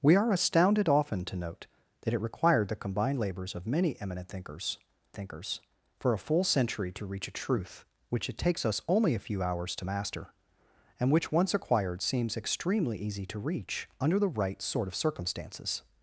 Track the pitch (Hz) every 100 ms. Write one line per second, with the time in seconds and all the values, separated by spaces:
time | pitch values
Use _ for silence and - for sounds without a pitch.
0 | 139 190 233 190 - 170 185 214 180 147
1 | 151 101 90 92 85 - - _ _ _
2 | - 110 113 - 170 135 101 104 101 98
3 | 120 139 101 92 92 87 95 151 180 -
4 | 98 90 90 95 90 76 - - _ _
5 | _ - 98 78 - - _ _ _ _
6 | 131 110 - 160 185 143 120 - 90 -
7 | 98 98 - - - 123 90 - - _
8 | _ 120 - - 175 170 113 - - 202
9 | 208 117 - 98 90 87 87 - 90 98
10 | 101 82 82 _ _ _ _ _ _ _
11 | 127 156 - 160 185 196 - 113 95 90
12 | - 127 117 - - - 170 214 139 107
13 | 104 101 92 107 120 175 95 - - _
14 | 139 196 196 113 95 98 - 131 95 -
15 | 156 - 87 - 82 - - - _ _